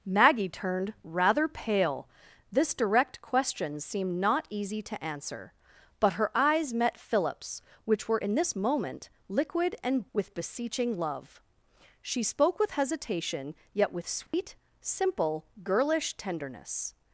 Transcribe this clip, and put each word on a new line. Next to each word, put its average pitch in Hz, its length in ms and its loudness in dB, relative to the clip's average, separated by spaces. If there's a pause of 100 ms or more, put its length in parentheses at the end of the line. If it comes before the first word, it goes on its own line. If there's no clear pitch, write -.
Maggie 208 440 6
turned 185 540 -4
rather 190 440 2
pale; 180 600 0 (420)
this 285 220 2
direct 226 480 2
question 175 580 -2
seemed 185 400 -2
not 214 300 2
easy 208 320 -4
to - 220 -10
answer. 143 500 -8 (460)
But 196 140 6
her 202 220 0
eyes 294 380 2
met 233 240 0
Philip's, - 640 -2 (240)
which 220 240 0
were 220 80 4
in 208 180 -2
this 330 220 0
moment 196 540 -2 (180)
liquid 330 560 0
and 254 300 0
with 208 200 -2
beseeching 240 640 -4
love. 143 440 -6 (600)
She - 220 -4
spoke 311 360 2
with 427 120 2
hesitation, 175 840 -2 (180)
yet 202 180 2
with 175 160 -6
sweet, - 480 -6 (240)
simple, 160 680 0 (180)
girlish 277 520 0
tenderness. 143 800 -8 (200)